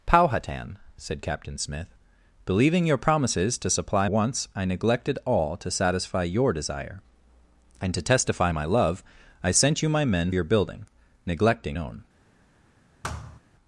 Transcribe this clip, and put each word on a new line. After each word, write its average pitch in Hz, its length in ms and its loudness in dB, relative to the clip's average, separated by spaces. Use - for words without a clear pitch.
"Powhatan," 98 720 2
said - 240 -8
Captain 73 360 -6
Smith, 73 380 -10
"believing 156 400 4
your 151 120 2
promises 123 600 0
to 98 100 -2
supply 98 400 0
wants, 107 500 0
I 98 100 -2
neglected 110 600 0
all 87 320 0
to - 140 -8
satisfy 92 520 0
your 104 300 0
desire, 73 500 -8
and 92 140 -2
to 87 80 -4
testify 95 500 2
my 78 140 -2
love 92 380 0
I 92 100 2
sent 147 300 2
you 156 60 0
my 151 160 0
men 90 280 2
your 90 140 0
building, 90 420 0
neglecting 87 520 0
own. 64 260 -8